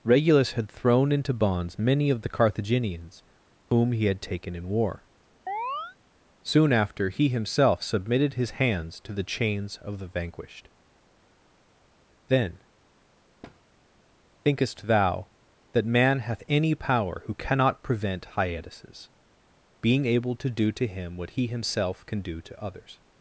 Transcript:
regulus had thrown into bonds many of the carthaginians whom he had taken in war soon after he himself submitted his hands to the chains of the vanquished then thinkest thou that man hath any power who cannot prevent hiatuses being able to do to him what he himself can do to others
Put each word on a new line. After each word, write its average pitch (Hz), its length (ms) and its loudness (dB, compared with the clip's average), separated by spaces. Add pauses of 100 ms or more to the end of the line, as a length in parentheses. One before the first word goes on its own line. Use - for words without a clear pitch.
regulus 139 500 6
had 110 160 -4
thrown 127 420 4
into 143 220 0
bonds 92 440 0
many 139 320 2
of 120 140 0
the - 60 -4
carthaginians 104 920 0 (420)
whom 120 260 4
he 110 140 0
had 98 160 2
taken 90 340 -6
in 87 120 -8
war 104 380 -2 (1400)
soon 151 300 2
after 104 360 0
he 139 220 0
himself 120 520 2
submitted 120 520 -2
his 127 160 -2
hands 90 500 -2
to 104 140 -12
the 98 80 -4
chains 101 560 -4
of 101 200 -10
the 95 80 -10
vanquished - 640 -10 (1600)
then 123 360 0 (1800)
thinkest 139 380 0
thou 98 440 2 (460)
that 113 100 2
man 123 360 4
hath 117 280 -6
any 156 280 2
power 110 500 -2
who 104 80 -6
cannot 135 480 0
prevent 98 560 -4
hiatuses 87 720 -6 (720)
being 131 240 2
able 120 300 0
to 131 160 -4
do 107 200 0
to 127 140 -4
him 90 320 -8
what 87 140 -8
he 123 160 -2
himself 110 580 -4
can 104 160 -6
do 82 180 -6
to - 220 -16
others - 400 -14 (180)